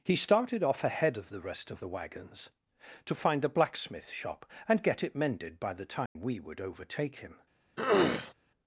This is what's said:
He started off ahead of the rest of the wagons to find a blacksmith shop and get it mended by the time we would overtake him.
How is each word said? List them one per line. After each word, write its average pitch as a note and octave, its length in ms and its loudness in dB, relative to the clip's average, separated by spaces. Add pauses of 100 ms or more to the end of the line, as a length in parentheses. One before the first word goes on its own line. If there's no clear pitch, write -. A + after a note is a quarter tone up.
He F3+ 120 4
started A3 480 4
off C3+ 200 2
ahead C#3 340 2
of G2 120 -8
the G2 120 -10
rest - 280 -8
of A2 140 -10
the F#2+ 80 -8
wagons F2 600 -10 (540)
to D#3 100 -2
find D3+ 300 4
a C#3+ 40 2
blacksmith - 600 0
shop - 420 -10 (180)
and A3 140 4
get D3 200 2
it E3 120 -4
mended G2 440 -2
by G2 160 -4
the F#2 120 -10
time - 340 -6
we A2+ 180 -4
would D#2 220 -12
overtake F#2+ 560 -6
him. F#2 240 -16 (1300)